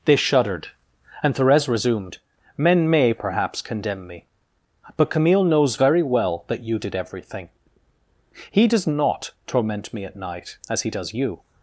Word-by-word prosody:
They 150 - +7
shuddered, 120 - +1 0.5
and 145 -3 +1
Thérèse 140 +3 +4
resumed: 115 -6 -1 0.4
"Men 170 +1 +4
may, 140 -8 +4
perhaps, - - -3
condemn 100 -4 -6
me, 85 -1 -15 0.7
but - - +3
Camille 175 +5 +4
knows 150 -8 +3
very 140 +9 +4
well 125 - -1
that - - -4
you 115 -1 -3
did 100 -2 -7
everything. 95 - -8 1.0
He 215 +4 +5
does 225 -6 +1
not 150 -1 -1
torment 110 -5 -2
me 100 -3 -7
at 95 - -12
night 90 -3 -10
as - - -1
he - - -4
does - - -6
you." - - -4
125 Hz, 155 wpm, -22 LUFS, 105-155 Hz, 1.0 s, They